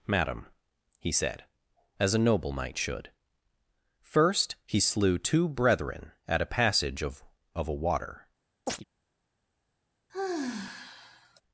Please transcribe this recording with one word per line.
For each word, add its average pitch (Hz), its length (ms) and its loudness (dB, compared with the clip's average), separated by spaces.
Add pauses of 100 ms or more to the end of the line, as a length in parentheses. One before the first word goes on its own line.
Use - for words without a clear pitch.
Madam, 71 400 0 (520)
he 85 120 -2
said, - 320 -2 (560)
as 98 140 2
a 110 60 4
noble 101 340 4
knight 65 240 -6
should. - 320 -6 (920)
First, - 540 2 (100)
he - 140 0
slew 95 380 4
two 165 300 2
brethren 120 640 0 (160)
at 82 140 0
a - 140 -4
passage 76 460 0
of 71 220 -6 (300)
of 80 140 -4
a 80 60 -2
water. 76 540 -4 (3250)